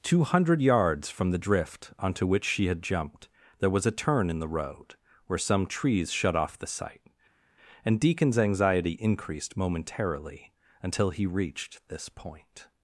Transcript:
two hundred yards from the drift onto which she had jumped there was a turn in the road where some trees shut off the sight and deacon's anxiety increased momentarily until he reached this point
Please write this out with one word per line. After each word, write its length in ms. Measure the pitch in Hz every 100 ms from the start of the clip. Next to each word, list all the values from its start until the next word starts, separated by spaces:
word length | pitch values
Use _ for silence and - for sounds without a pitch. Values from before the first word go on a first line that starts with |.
two 200 | - 175
hundred 380 | 151 180 165 165
yards 480 | 135 120 90 73 -
from 220 | - 92
the 60 | 90
drift 560 | 98 98 78 - - -
onto 280 | 95 87 92
which 180 | 98
she 220 | - - 92
had 160 | 85
jumped 460 | - 90 73 - - _ _ _
there 100 | 98
was 160 | 98 113
a 60 |
turn 380 | 110 - 143 90
in 100 | 80
the 80 | 80
road 480 | 80 69 - - - _ _ -
where 120 | 87
some 280 | - 101 92
trees 440 | - 143 101 80
shut 240 | - 98
off 240 | 82 76 -
the 80 | -
sight 360 | - - - _ _ _ _ _ _ - -
and 160 | 113 110
deacon's 380 | 151 160 147 117
anxiety 540 | 104 98 98 92 87
increased 640 | 82 110 104 - 78 - -
momentarily 960 | 92 85 82 - 98 73 76 - - _ _ _
until 280 | 92 - 98
he 160 | 78 95
reached 600 | 92 87 - - - _
this 200 | - -
point 600 | - 90 78 _ - - _